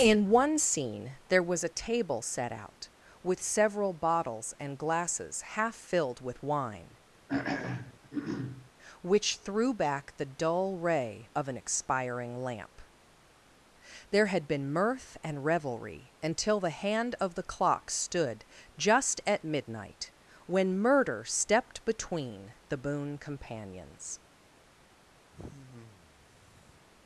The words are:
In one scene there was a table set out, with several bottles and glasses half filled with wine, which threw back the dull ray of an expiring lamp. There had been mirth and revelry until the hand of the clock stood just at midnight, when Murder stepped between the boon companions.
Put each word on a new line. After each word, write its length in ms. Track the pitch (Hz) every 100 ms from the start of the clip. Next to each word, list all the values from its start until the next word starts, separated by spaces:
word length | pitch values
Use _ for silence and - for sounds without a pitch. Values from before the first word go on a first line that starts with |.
In 280 | 233 214 196
one 280 | 233 285 302
scene 600 | - - 127 104 107 135 -
there 140 | 185
was 200 | 175 175
a 140 | 165 -
table 460 | - 240 175 117
set 320 | - - 120
out, 340 | 113 104 - - - - -
with 200 | 180 180
several 500 | - - 214 208 202
bottles 640 | 165 165 165 147 110 - -
and 200 | 143 139
glasses 640 | 151 165 175 - 80 -
half 340 | - - 226 -
filled 460 | - 180 139 120
with 200 | 131 120
wine, 540 | 139 147 123 98 82 - - - - 277 - 277 262 123 - - - 143 - 135 127 - - - - -
which 360 | 175 208 - -
threw 360 | - 202 247
back 400 | 214 151 139 - -
the 160 | 143
dull 440 | 135 160 170 190 185
ray 520 | 170 160 117 101 113 147
of 100 | 135
an 100 | 120
expiring 800 | - - - 131 127 123 120 123
lamp. 380 | 127 110 - - - - - - - - - - - - - - -
There 160 | 202 208
had 220 | 185 143
been 240 | 147 139
mirth 440 | 156 214 262 - -
and 220 | 160 147
revelry 680 | 143 170 147 113 110 78 131 -
until 380 | 156 160 214 214
the 180 | 180 139
hand 380 | 202 214 240 226
of 140 | 190
the 100 | 180
clock 460 | - - 180 139 -
stood 540 | - - 180 143 107 - - - -
just 440 | 165 233 - -
at 200 | - 208
midnight, 680 | 156 151 120 113 101 - - - - - -
when 340 | 185 190 190
Murder 420 | 226 277 202 110
stepped 600 | 113 - - 214 - -
between 720 | - 220 - 170 127 98 98 - -
the 60 | 143
boon 420 | 139 147 143 147
companions. 1000 | - 139 - 113 101 92 73 - - - - - - - - - - - - - - - - 139 131 123 113 95 82 - - - - - - - - -